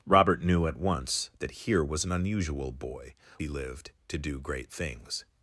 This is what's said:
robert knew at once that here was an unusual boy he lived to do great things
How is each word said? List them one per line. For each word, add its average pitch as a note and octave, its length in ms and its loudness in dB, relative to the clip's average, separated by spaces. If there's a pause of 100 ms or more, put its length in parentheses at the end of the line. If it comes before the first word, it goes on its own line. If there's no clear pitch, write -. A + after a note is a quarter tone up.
robert F#2+ 360 8
knew F2 260 4
at D2 100 -2
once D#2+ 520 -2 (100)
that - 120 -6
here G2 320 0
was D#2 200 -2
an F#2 80 -2
unusual F2 600 -2
boy B1+ 420 -12 (260)
he D#2 80 -4
lived C2+ 440 -8 (180)
to - 100 -6
do D2 200 -6
great C2+ 320 -8
things B1+ 540 -8 (180)